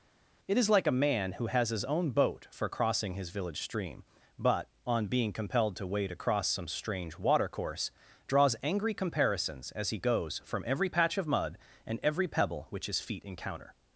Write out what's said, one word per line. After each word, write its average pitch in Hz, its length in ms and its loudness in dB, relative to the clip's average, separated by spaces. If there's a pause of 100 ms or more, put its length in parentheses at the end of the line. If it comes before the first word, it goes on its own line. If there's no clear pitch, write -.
(480)
It 202 100 4
is 214 120 4
like 196 180 6
a 139 40 6
man 127 420 2
who 120 120 -2
has 117 240 2
his 110 140 -2
own 156 260 0
boat 117 400 2
for - 180 -2
crossing 101 460 0
his 92 160 -6
village 90 320 -4
stream, 87 400 -4 (380)
but, 110 280 2 (200)
on 117 180 2
being 113 260 0
compelled 107 440 0
to 101 100 -6
wade 98 240 0
across 101 380 0
some 90 180 -4
strange 87 500 -6
watercourse, 95 760 0 (340)
draws 139 380 4
angry 202 280 0
comparisons 110 800 0
as 104 180 -4
he 104 100 -4
goes 98 440 0
from 98 220 -4
every 151 240 0
patch 165 260 0
of 170 120 -2
mud 92 300 0 (280)
and 117 160 -4
every 151 240 2
pebble 87 440 0
which - 180 -6
his 95 120 -4
feet - 240 -6
encounter. 92 520 -8 (200)